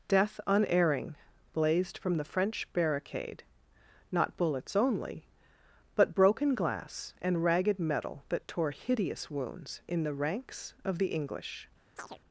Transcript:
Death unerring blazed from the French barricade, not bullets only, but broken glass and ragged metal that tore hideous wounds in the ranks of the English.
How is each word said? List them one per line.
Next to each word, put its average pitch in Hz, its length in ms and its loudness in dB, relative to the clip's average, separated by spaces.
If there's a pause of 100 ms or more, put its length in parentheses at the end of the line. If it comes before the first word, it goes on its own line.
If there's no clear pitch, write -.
Death 196 400 2
unerring 175 680 2 (380)
blazed 165 440 0
from 180 200 0
the 151 80 -2
French 196 480 -2
barricade, - 720 -2 (680)
not 170 240 0
bullets 151 400 0
only, 202 500 0 (720)
but 208 200 4
broken 214 400 4
glass - 680 -4
and 175 220 0
ragged 180 360 2
metal 151 500 -2
that - 180 -2
tore 160 240 -2
hideous - 580 -2
wounds 135 580 -6
in 170 160 0
the 151 100 -2
ranks 156 600 -4 (100)
of 185 140 -2
the 185 100 2
English. - 600 -6 (600)